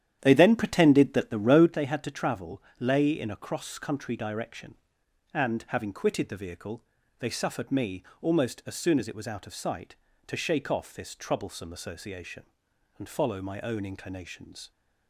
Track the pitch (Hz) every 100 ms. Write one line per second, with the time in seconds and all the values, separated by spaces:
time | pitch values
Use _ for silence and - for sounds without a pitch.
0 | _ _ 139 135 185 226 208 - 156 139
1 | 139 123 - 110 107 147 170 170 139 147
2 | 147 - 160 110 85 95 _ _ 120 139
3 | 147 156 110 101 - 156 - - - 139
4 | - 113 107 107 113 - - - _ _
5 | _ _ _ 165 123 113 - 123 107 -
6 | 208 196 156 98 95 85 101 113 _ _
7 | _ _ 123 - 175 - - 135 110 92
8 | - _ 165 170 123 - - - 180 147
9 | 110 110 110 104 - - 180 95 - -
10 | _ _ - - - 151 - 117 - -
11 | 92 - - 131 98 - 85 87 - 85
12 | 104 92 87 - _ _ _ _ _ _
13 | 101 - 143 98 95 98 117 110 98 95
14 | 95 95 87 - 87 87 - _ _ _